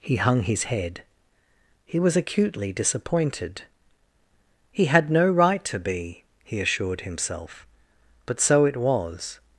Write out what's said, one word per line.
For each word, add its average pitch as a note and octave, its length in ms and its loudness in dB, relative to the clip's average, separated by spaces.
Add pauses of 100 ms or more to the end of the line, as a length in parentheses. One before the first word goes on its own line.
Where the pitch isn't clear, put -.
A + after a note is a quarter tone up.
He - 140 -2
hung B2 260 2
his G2+ 220 -2
head; F2 420 -6 (800)
he E3 140 -4
was F3 160 2
acutely D#3+ 560 0
disappointed. A#2+ 920 -4 (1080)
He G3 140 2
had D3+ 260 4
no E3 160 4
right F3+ 380 4
to - 120 -6
be, F2 460 -6 (180)
he G#2+ 200 -6
assured F#2 400 -4
himself; E2+ 680 -10 (580)
but - 140 -6
so D3 240 6
it C#3+ 140 2
was. G#2 600 -2 (180)